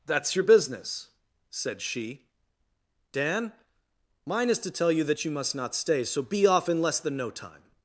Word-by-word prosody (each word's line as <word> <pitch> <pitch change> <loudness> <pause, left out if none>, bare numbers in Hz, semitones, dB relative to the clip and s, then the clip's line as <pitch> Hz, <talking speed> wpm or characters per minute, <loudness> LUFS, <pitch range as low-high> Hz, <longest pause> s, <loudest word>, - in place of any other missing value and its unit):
'That's - - 0
your 375 - +2
business,' 445 +1 +4 0.4
said - - -5
she; 120 +1 -6 0.9
'Dan, 185 +11 -1 0.7
mine 240 0 0
is 225 - +3
to 185 - -6
tell 170 +1 +1
you 160 -1 +1
that 150 +2 -1
you 160 - -3
must 140 -2 -2
not 125 -3 -6
stay, 125 - +1
so 140 +5 -2
be 205 +7 +3
off 180 -3 +3
in 165 -1 +1
less 160 -3 +1
than 150 -3 -4
no 125 -4 -4
time.' - - -15
160 Hz, 185 wpm, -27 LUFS, 135-200 Hz, 0.9 s, business